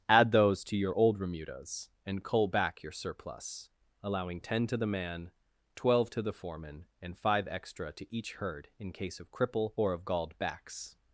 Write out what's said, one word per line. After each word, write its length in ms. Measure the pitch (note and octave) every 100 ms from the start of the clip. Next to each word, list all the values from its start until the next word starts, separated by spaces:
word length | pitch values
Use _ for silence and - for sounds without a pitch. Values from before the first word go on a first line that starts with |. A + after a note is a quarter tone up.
| -
Add 220 | A2 A#2
those 320 | A2 G#2 G2
to 100 | -
your 200 | G#2 F#2+ G2+
old 240 | A2+ G#2
remudas, 680 | F#2 E2+ D#2 C2 C2+ - - _ -
and 180 | G2
cull 240 | - A#2 G2+
back 340 | G#2 F2 -
your 100 | D2+
surplus, 800 | - F#2 D#2 - A1+ - - - _ _ _
allowing 400 | G2+ G2 F2+ F2
ten 240 | - A2+ A#2
to 100 | A#2
the 80 | A2
man, 460 | G2 F2 E2+ F2 _ _ _ _ -
twelve 340 | B2 A#2+ A2+
to 100 | -
the 120 | G#2+
foreman, 520 | - F2 D#2+ D2+ D2+ F2 _
and 160 | F2+ F2
five 300 | A2 G#2 F#2+
extra 440 | F#2 - - D#2
to 220 | - - A2+
each 180 | -
herd 360 | - G2+ D2 C#2+ _
in 120 | G2
case 280 | - F#2 -
of 120 | E2+
cripple 400 | - B2+ A2+ G#2+ -
or 180 | G#2
of 100 | F2
galled 340 | F#2 F2+ E2 -
backs. 580 | F2+ D2 - - - _ _